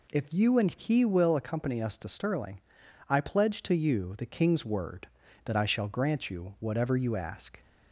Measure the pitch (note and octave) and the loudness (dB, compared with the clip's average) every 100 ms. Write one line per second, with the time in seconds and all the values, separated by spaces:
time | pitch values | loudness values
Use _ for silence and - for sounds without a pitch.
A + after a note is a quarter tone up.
0 | - D3 C#3 E3+ A#3 B3 G3+ - - A#3+ | -2 -2 -2 2 4 4 2 -2 0 4
1 | A#3+ F#3 E3+ D3+ - D#3 C3+ A#2+ A2 - | 4 4 4 4 0 -4 -2 -2 -2 -4
2 | G#2 - G3+ F3 G#2 G2+ _ _ - - | -8 -4 -4 -4 -6 -12 _ _ -20 -20
3 | - C#3 - G3+ G#3+ G#3 - F3 D#3 A2+ | 0 0 2 2 2 0 -2 0 2 0
4 | F2+ F#2+ B2 - E3+ E3 A2+ G#2 E2 F2 | -2 -8 -10 0 2 2 0 -4 -4 -10
5 | - _ - - - G#2+ G#2+ - G#2 B2 | -18 _ -20 -14 -2 0 0 -2 -2 -2
6 | C#3+ D3+ - F2+ F2+ G2+ A2 A2 A#2+ B2+ | -2 -2 -6 -8 -10 -8 -4 -2 0 0
7 | B2 G#2 E2 - - - _ _ _ | 0 -2 -4 -8 -14 -16 _ _ _